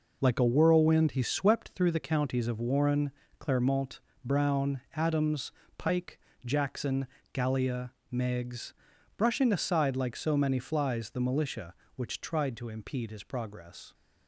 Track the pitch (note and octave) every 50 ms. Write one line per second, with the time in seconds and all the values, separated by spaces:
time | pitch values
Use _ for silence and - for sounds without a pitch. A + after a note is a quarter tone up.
0 | _ _ _ _ C3+ B2+ B2 - B2 A#2+ A#2+ C#3+ D#3+ E3 E3 D#3+ D#3 D#3+ D#3+ D#3+
1 | D#3+ D3+ - C3 B2 - - - - G3+ A3+ - - - _ - F3+ F3 D#3 D#3+
2 | - - D#3+ D3+ D3 - - B2 A2+ A#2 A2+ G#2+ A#2+ A#2+ C3+ C#3+ D3 D3 C#3+ C#3+
3 | D3 C#3 - _ _ _ _ _ - - C3 B2+ B2 C3 C3+ C3+ C#3 C3 - -
4 | _ _ _ _ - A#2+ C#3 C#3+ C#3+ C#3+ C#3+ C#3 C#3 C#3 C#3 B2+ _ _ - D3+
5 | D#3+ E3 D#3+ D#3 D#3 D3+ D3+ C#3+ - - _ _ _ _ _ - - - F3+ F3+
6 | F3+ - - _ _ _ _ _ - A#2+ C3 D3 C#3+ C3+ _ - - C#3 C3+ C3+
7 | C3+ - _ - _ _ _ C3+ B2+ C3 C3+ C3+ B2+ B2+ B2 B2 B2+ A#2+ _ _
8 | _ _ B2 B2 B2+ B2+ B2 B2 B2 B2 B2 A#2 - - _ _ _ _ _ _
9 | _ _ _ - G#3 A#3 A3+ - C4+ A#3+ G#3+ D#3 - - F#3 D#3+ D3+ C#3 B2+ C3
10 | C3 B2 - - - D#3 D3+ C#3+ C#3+ C3+ C3+ B2+ - - D#3+ D3+ C#3+ C3+ B2 A#2
11 | A2+ - _ B2+ B2 B2+ C3 D3 D3+ C3 - A2 F2 E2+ - _ _ _ _ -
12 | B2 - - - - - - D#3 D3 C3+ A#2+ - A#2+ A2+ A2 A2 G#2 - - B2+
13 | A#2 G#2 A2 G#2 - _ - B2 A2+ G#2 G2+ G2+ E2+ E2+ - - - - _ _
14 | _ _ _ _ _